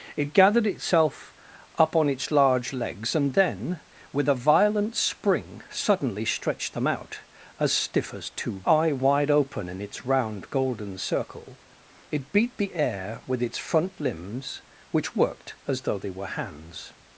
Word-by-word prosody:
It 145 0 -2
gathered 205 +4 +7
itself 165 -7 +1 0.4
up 160 +1 +3
on 155 -3 +4
its 135 +1 -3
large 135 -4 +4
legs 115 -2 -3
and 140 -4 +1
then 180 -3 +1 0.3
with 145 +1 0
a 140 - +5
violent 205 - +3
spring - - 0
suddenly 130 - 0
stretched - - -2
them - - -1
out - - -4 0.4
as - - +2
stiff - - +1
as - - -8
two 95 - -5
eye 160 0 +4
wide 140 +2 +3
open 140 -10 +1
in 90 +2 -8
its 100 +4 -9
round, 115 -7 -1
golden 120 -8 -2
circle, - - -5 0.5
it 145 -2 -4
beat 230 +4 +2
the 200 -2 -2
air 110 - -3
with 130 -1 -2
its 120 -1 -2
front 175 +3 -1
limbs 125 - -5 0.3
which - - -1
worked - - -1
as 130 -2 -2
though 105 - -1
they 100 0 -6
were 95 +1 -8
hands. 80 +3 -9
135 Hz, 155 wpm, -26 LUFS, 115-160 Hz, 0.5 s, gathered